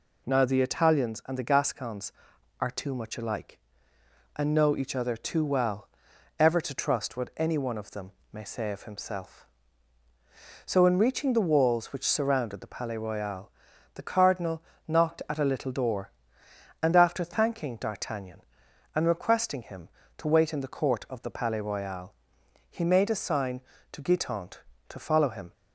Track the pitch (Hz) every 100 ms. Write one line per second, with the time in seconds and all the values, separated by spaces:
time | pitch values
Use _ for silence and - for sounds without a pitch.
0 | _ _ - 135 127 131 131 - 160 156
1 | 117 110 - 131 123 143 139 - 123 104
2 | - _ - _ _ _ 127 - 143 127
3 | 110 - 113 101 - _ _ _ _ _
4 | _ _ _ - 147 151 151 143 131 135
5 | 123 113 - 165 151 139 117 101 - _
6 | _ - _ _ 156 165 - 139 - 120
7 | - - 123 - 160 156 131 113 104 104
8 | 95 _ _ 107 101 - 107 101 - 104
9 | - 101 - - - _ _ _ _ _
10 | _ _ _ - - - - 185 180 180
11 | 233 - 277 226 180 147 127 120 - 127
12 | - - 139 135 113 98 - - 120 113
13 | 110 107 104 95 98 _ _ - _ -
14 | - - 185 180 170 160 _ _ - 160
15 | 165 - - 151 139 131 135 127 123 101
16 | 95 _ _ _ - - - _ 165 175
17 | 175 - 170 - 226 220 143 117 117 101
18 | - 107 95 87 _ _ _ _ _ 151
19 | 165 165 - 226 - 135 - 95 82 _
20 | _ - 151 160 160 151 131 - 147 117
21 | - 127 120 - 120 110 104 101 98 92
22 | 92 _ _ _ _ _ _ - 170 185
23 | 196 220 - 151 131 127 _ - _ -
24 | 143 175 - 110 90 - - - _ -
25 | - 156 139 107 87 _ _